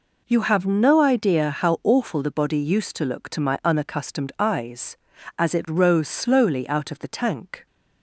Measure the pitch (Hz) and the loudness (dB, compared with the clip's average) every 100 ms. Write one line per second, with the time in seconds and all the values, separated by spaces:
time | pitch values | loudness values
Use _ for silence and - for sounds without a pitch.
0 | _ _ _ 233 196 202 190 202 247 311 | _ _ _ 0 2 0 2 2 4 4
1 | 285 247 202 165 151 147 170 165 - 262 | 4 2 2 2 0 0 0 0 2 2
2 | - 156 139 151 147 147 147 202 - - | 2 -4 -2 -2 -2 -2 0 -2 -2 -6
3 | 139 123 - - 143 135 170 156 143 151 | -4 -4 -8 -4 -2 0 2 0 -2 -6
4 | - - 135 - 208 160 120 120 - - | -6 -8 -8 -2 -2 -2 -6 -12 -16 -18
5 | _ _ - - 170 170 160 160 180 170 | _ _ -16 -2 0 0 -2 2 4 4
6 | 151 - - 262 220 131 127 147 - - | 0 -6 2 4 4 0 -2 -4 -4 -10
7 | - - 240 135 180 - - _ _ _ | -10 -4 -4 -4 -8 -20 -20 _ _ _